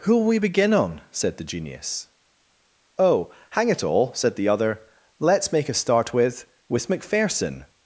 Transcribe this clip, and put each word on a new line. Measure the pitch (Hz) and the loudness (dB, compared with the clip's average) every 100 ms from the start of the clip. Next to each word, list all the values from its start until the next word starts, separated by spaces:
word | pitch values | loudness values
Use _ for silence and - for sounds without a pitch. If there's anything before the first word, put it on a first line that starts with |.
"Who'll | 196 233 | 2 2
we | 220 226 | 4 2
begin | 202 185 208 | 2 2 4
on?" | 208 95 80 - | 2 0 -6 -12
said | - 98 80 | -4 -4 -4
the | |
Genius. | 80 87 78 64 - - - _ _ _ _ _ _ _ _ - | -10 -8 -10 -10 -10 -10 -14 _ _ _ _ _ _ _ _ 0
"Oh, | 185 120 85 - _ | 2 2 -2 -12 _
hang | - 233 | -2 0
it | 196 | 0
all," | 90 90 120 | 2 2 0
said | - 120 101 | 0 -2 0
the | 101 | 0
other, | 104 110 104 - _ _ _ | 2 0 -2 -12 _ _ _
"let's | 156 196 - | 2 2 2
make | 160 143 | -2 -2
a | |
start | 120 - 117 117 | -4 2 0 2
with | 123 123 120 - _ _ | 0 0 -2 -20 _ _
with | 120 - | -4 -2
Macpherson." | 185 - 214 214 - 85 67 - _ | -6 -2 -2 0 -2 -6 -8 -16 _